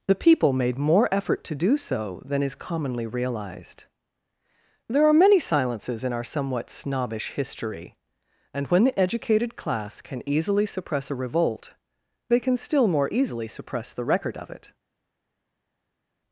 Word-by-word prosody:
The 195 - +5
people 325 - +5
made 125 -1 0
more 155 +10 +4
effort 200 0 -1
to 155 - -5
do 185 - +3
so 110 - -5
than 140 0 -1
is 140 -1 -2
commonly 135 -7 -4
realized. 115 -5 -6 1.0
There 290 +6 +5
are 305 - +6
many 385 +5 +8
silences 125 - -2
in 130 - -1
our 120 0 -3
somewhat 135 -3 -4
snobbish 125 -5 -4
history; 110 -10 -6 0.6
and 140 +1 -4
when 180 +4 +5
the 260 -4 +2
educated 230 +4 +1
class 110 -4 -5
can 130 0 -10
easily 180 +8 +1
suppress 150 -9 -4
a - - -2
revolt, 130 -1 -2 0.5
they 240 0 +5
can 255 0 +1
still 260 0 +2
more 145 -6 +1
easily 220 - -1
suppress 110 - -7
the - - -5
record - - 0
of - - -11
it. - - -15
140 Hz, 150 wpm, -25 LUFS, -, 1.0 s, many